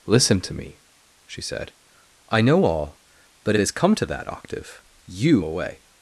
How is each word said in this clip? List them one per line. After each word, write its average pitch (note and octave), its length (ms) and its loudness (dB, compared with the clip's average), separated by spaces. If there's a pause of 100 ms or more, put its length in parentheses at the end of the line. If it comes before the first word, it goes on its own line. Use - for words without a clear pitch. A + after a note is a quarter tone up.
"Listen G2+ 360 4
to - 120 -12
me," - 280 -12 (440)
she - 160 -14
said; - 300 -10 (580)
"I A2 120 2
know D#3 240 4
all; D#2 340 -2 (440)
but G#2+ 160 0
has F#2+ 120 0
come G#3 240 2
to - 100 -4
that, D2 260 -8
Octave, - 520 -12 (240)
you G#2 380 2
away. D#2+ 360 -6 (220)